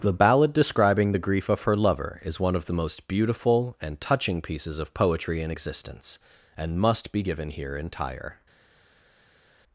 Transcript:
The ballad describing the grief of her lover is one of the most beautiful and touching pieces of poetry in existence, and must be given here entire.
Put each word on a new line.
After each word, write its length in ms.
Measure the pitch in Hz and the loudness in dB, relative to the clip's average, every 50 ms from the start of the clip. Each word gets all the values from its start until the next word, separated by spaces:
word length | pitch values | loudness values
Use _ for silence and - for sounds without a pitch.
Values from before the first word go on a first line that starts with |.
The 120 | - 98 92 | 2 0 4
ballad 400 | 90 101 107 123 139 151 151 147 | 6 6 6 8 6 4 4 4
describing 600 | 156 147 - - 117 104 101 98 101 104 101 | 2 2 2 4 4 4 6 6 4 4 2
the 80 | 98 95 | 2 0
grief 300 | 90 98 98 98 - - | 0 2 0 0 2 0
of 140 | 104 - - | 0 0 2
her 120 | 113 104 | 0 2
lover 460 | 104 107 98 82 71 - - - - - | 4 4 2 2 2 -4 -10 -10 -8 -8
is 160 | 87 85 - | -8 -4 0
one 160 | 92 92 90 | 0 0 0
of 120 | 90 82 | 0 -2
the 60 | - 87 | -2 -2
most 360 | 85 85 - - - _ - | -2 -2 -4 -6 -10 _ -4
beautiful 680 | 92 101 110 110 117 - - 120 117 120 123 123 - _ | 0 0 2 0 0 0 0 2 2 2 0 -4 -8 _
and 180 | - 78 76 71 | -8 -8 -8 -8
touching 420 | - - 139 131 - - 90 85 | -2 -2 0 0 0 -2 -2 -4
pieces 380 | - - 80 76 - 85 76 78 | -4 -6 -8 -6 -6 -8 -6 -6
of 140 | 76 - _ | -8 -8 _
poetry 480 | - 107 92 82 82 - - 82 80 | 2 2 2 2 0 -2 -4 -4 -4
in 100 | 80 80 | -4 -4
existence, 680 | 80 - - 78 76 - - - - - - - - - _ _ - _ _ _ _ | -6 -6 -6 -6 -6 -6 -8 -8 -12 -10 -10 -10 -12 -12 _ _ -20 _ _ _ _
and 240 | - 80 80 82 90 | -6 -4 -2 0 2
must 320 | 104 113 113 - - - | 2 2 2 0 -4 -4
be 120 | - 104 | -4 -4
given 320 | 98 95 80 80 78 76 | -2 -2 -4 -4 -6 -8
here 240 | 76 85 71 67 69 | -8 -8 -8 -8 -8
entire. 640 | 71 78 82 - - 71 65 65 - - - - _ _ _ _ _ _ _ _ _ _ _ _ _ _ _ _ _ _ _ _ _ _ _ _ _ _ _ | -8 -8 -10 -6 -6 -6 -6 -6 -10 -12 -14 -14 _ _ _ _ _ _ _ _ _ _ _ _ _ _ _ _ _ _ _ _ _ _ _ _ _ _ _